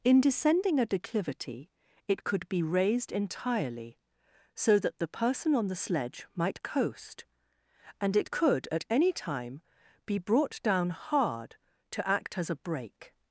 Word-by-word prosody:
In 260 Hz, +2 st, +8 dB
descending 305 Hz, +5 st, +4 dB
a 245 Hz, -, +4 dB
declivity 180 Hz, -, -4 dB, 0.4 s
it 195 Hz, -1 st, 0 dB
could 185 Hz, -3 st, -2 dB
be 180 Hz, -3 st, 0 dB
raised 190 Hz, +9 st, +1 dB
entirely, 165 Hz, -, -3 dB, 0.6 s
so 210 Hz, -2 st, +5 dB
that -, -, -2 dB
the 170 Hz, -, -2 dB
person 250 Hz, -, 0 dB
on 230 Hz, -7 st, +2 dB
the 185 Hz, -, -3 dB
sledge 155 Hz, -9 st, -3 dB
might -, -, -2 dB
coast, -, -, -3 dB, 0.7 s
and 200 Hz, +1 st, +2 dB
it -, -, +1 dB
could 315 Hz, -6 st, +2 dB
at 160 Hz, 0 st, -1 dB
any 305 Hz, +11 st, +5 dB
time 140 Hz, -, -6 dB, 0.4 s
be 205 Hz, -2 st, -1 dB
brought 225 Hz, +9 st, +1 dB
down 185 Hz, -5 st, +2 dB
hard 220 Hz, -, -1 dB, 0.4 s
to -, -, -4 dB
act -, -, 0 dB
as 175 Hz, -2 st, -2 dB
a 170 Hz, -, -1 dB
brake. 140 Hz, -, -8 dB
195 Hz, 150 wpm, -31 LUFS, 165-245 Hz, 0.7 s, In